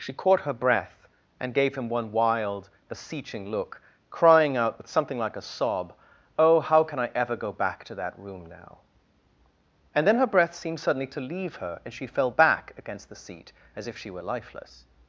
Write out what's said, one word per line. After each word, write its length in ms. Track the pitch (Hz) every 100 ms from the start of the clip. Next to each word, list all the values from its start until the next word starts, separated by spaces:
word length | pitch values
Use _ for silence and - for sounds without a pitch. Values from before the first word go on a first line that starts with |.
She 120 | -
caught 280 | 135 190 185
her 120 | 147
breath 540 | 120 127 113 82 _ _ _ _ _
and 140 | 127
gave 220 | 123 139
him 120 | 135 117
one 240 | 117 110
wild, 600 | 110 113 113 104 101 92 _ _
beseeching 640 | 110 - 156 - 110 98
look, 320 | 107 - - _ _ _
crying 480 | - 165 160 151 131
out 240 | 117 -
with 80 | -
something 320 | 165 143 127
like 160 | 110
a 60 | 104
sob: 520 | - - 127 98 90 - _ _ _ -
"Oh, 220 | 160 165
how 240 | - 160
can 160 | 156 139
I 100 | 117 120
ever 180 | 120
go 160 | 117 107
back 320 | 95 95 - -
to 100 | 95
that 200 | 90 90
room 300 | 98 95 85
now?" 360 | 85 - - _ _ _ _ _ _ _ _ _ _ _
And 140 | 151 165
then 120 | 233
her 80 | 254
breath 280 | 196 170
seemed 240 | - 165 160
suddenly 300 | - 135 131
to 120 | -
leave 360 | 131 180 185 -
her 240 | 90 85
and 80 | 123
she 140 | - 123
fell 240 | - 127
back 440 | 117 160 95 - -
against 320 | - 104 -
the 60 |
seat 380 | 104 - 82 - _ -
as 120 | - 110
if 100 | 110
she 140 | 107
were 100 | 90
lifeless. 680 | 90 120 - 58 - - _ _